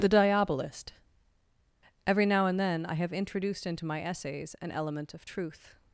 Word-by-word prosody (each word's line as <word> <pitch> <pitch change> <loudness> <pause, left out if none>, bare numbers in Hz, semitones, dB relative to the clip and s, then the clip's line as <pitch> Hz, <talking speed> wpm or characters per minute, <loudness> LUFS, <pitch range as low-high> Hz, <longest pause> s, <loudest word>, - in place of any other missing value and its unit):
The 200 - +6
Diabolist 200 -8 +4 1.1
Every 200 +1 +6
now 195 -1 +5
and 185 +1 +1
then 175 -4 +1
I 160 - -3
have 170 0 -1
introduced 195 +1 -3
into 170 -1 -5
my 155 -1 -3
essays 155 -3 -6
an 175 -2 -7
element 150 -1 -4
of - - -17
truth. 165 -6 -8
175 Hz, 160 wpm, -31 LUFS, 155-195 Hz, 1.1 s, The